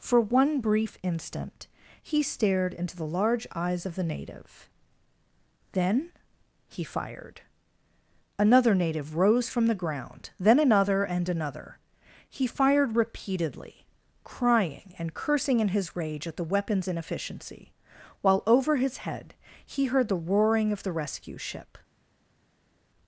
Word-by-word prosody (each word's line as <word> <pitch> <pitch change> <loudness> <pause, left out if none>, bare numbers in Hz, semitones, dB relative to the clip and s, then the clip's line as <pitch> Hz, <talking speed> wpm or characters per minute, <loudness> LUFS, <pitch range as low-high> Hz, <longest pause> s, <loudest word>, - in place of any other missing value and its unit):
For 245 -2 +4
one 265 +6 +3
brief 215 -1 0
instant, 170 -3 -6 0.3
he 300 -1 0
stared 190 -8 +1
into 175 0 -6
the 165 -3 -6
large 215 +9 0
eyes 175 +1 -3
of 190 - -5
the 185 - -2
native. 165 -3 -8 1.1
Then 205 - +1 0.6
he - - -7
fired. - - -8 1.0
Another 235 +2 +6
native 160 -5 -1
rose 215 +8 +4
from 235 -2 +1
the 230 - +2
ground, 155 -8 -7
then 220 +8 +6
another 200 -8 +4
and 180 -2 -2
another. 155 -4 -5 0.5
He 265 - -2
fired 275 -1 +3
repeatedly, 195 -8 -3 0.4
crying 205 - 0
and 165 -1 -5
cursing 280 -4 +1
in 220 - +2
his 195 -3 -2
rage 155 -3 -5
at 165 -2 -7
the 175 - -4
weapon's 200 +2 -1
inefficiency, 170 -3 -6 0.5
while 195 -1 +5
over 270 +6 +5
his 265 0 -1
head - - -9 0.3
he 275 - -2
heard 260 -2 +2
the 195 - 0
roaring 210 +5 +2
of 205 - -3
the 190 - -4
rescue 155 -4 -6
ship. - - -9
200 Hz, 135 wpm, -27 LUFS, 175-240 Hz, 1.1 s, Another